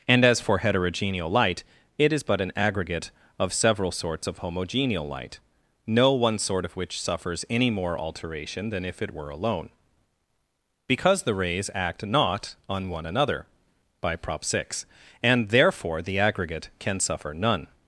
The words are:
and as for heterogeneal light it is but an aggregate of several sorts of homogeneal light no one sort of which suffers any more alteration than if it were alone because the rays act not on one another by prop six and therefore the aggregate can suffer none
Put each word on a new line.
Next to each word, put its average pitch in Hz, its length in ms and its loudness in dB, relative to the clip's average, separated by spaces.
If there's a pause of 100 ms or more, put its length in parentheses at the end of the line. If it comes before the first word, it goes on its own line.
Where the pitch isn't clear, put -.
and 123 180 8
as 120 140 6
for 98 200 2
heterogeneal 92 680 0
light 101 340 2 (340)
it 151 160 4
is 147 100 -2
but 101 180 0
an 92 140 -2
aggregate 98 560 -2 (280)
of 95 140 0
several 113 380 2
sorts - 360 -6
of 87 120 -8
homogeneal 92 680 -4
light 65 320 -10 (480)
no 123 260 6
one 117 240 2
sort 92 280 -2
of - 120 -10
which 90 240 -6
suffers 87 480 -4
any 120 220 2
more 90 280 -2
alteration 80 680 -8
than 92 160 -4
if 90 160 -8
it 104 120 -6
were 73 160 -10
alone 87 420 -4 (1160)
because 180 360 4
the 110 120 0
rays 92 400 0
act 92 300 -2
not 101 500 0 (140)
on 95 220 -4
one 82 140 -6
another 87 420 -2 (520)
by 85 160 -2
prop - 300 -8
six - 400 -4 (360)
and 120 280 4
therefore 107 520 4
the 95 160 -4
aggregate 92 520 0 (100)
can 95 220 -2
suffer 76 320 -4
none 90 340 0 (200)